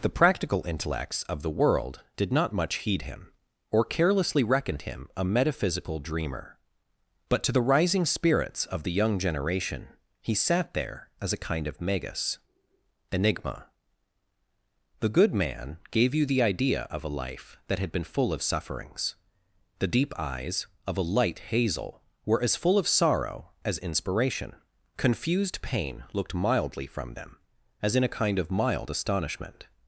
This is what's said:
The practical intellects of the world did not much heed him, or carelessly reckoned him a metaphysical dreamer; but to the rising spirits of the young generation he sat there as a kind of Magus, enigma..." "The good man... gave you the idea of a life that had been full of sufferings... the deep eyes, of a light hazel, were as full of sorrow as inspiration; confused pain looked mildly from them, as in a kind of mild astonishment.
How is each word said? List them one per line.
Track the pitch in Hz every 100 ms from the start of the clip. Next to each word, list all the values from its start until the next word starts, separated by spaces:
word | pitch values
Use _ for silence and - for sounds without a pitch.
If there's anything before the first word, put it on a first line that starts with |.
The | -
practical | - 170 190 151 95
intellects | - 80 - 62 65 -
of | - 80
the | 80
world | 78 139 78 62 - _ -
did | 95
not | 135 165
much | 101 78 -
heed | - 92
him, | 67 - - _ _ _ _
or | 107
carelessly | 113 - 175 202 180 147
reckoned | 110 135 120 76
him | - - -
a | -
metaphysical | 92 113 139 - 98 85 - 80
dreamer; | 71 80 78 58 - - _ _ _ _ _ _ _
but | 117
to | -
the | 127
rising | 120 139 175 185
spirits | 170 - 165 110 67 -
of | - 85
the | 82
young | 87 110 98
generation | 90 76 73 92 - 67 - - _ _
he | -
sat | 107 - 175 -
there | - 58 55 - _
as | 98
a | 104
kind | - 82 76
of | -
Magus, | 87 98 - - - - _ _ _ _ _ _ _
enigma..." | 92 104 85 67 52 - _ _ _ _ _ _ _ _ _ _ _ _ _
"The | 110
good | 131 208
man... | 117 76 57 64 80 -
gave | 110 127
you | 151
the | 139 131
idea | 113 92 131 73 57
of | 78
a | 76
life | 71 64 65 - - -
that | 92
had | 92
been | 87
full | 82 - 120
of | 76
sufferings... | - 80 - 64 50 - - - _ _ _ _ _ _
the | 95
deep | 123 135 -
eyes, | 71 64 69 - - _ -
of | 90
a | 85
light | 110 101 - -
hazel, | 113 117 76 50 - _ _
were | - 110
as | 117
full | - 170 202
of | 165
sorrow | - 165 92 55 50 - _
as | 107 92
inspiration; | 87 78 - 98 131 - 53 - _ _ _
confused | - 123 - - 180 196 -
pain | - 107 71 57 57
looked | 101 95
mildly | 92 101 123 73 - 67
from | - 62
them, | 58 - - _ _ _ _
as | 107 120
in |
a | 127
kind | - 104 95
of | 80
mild | 92 123 78 55
astonishment. | 73 - 98 82 - 87 - - _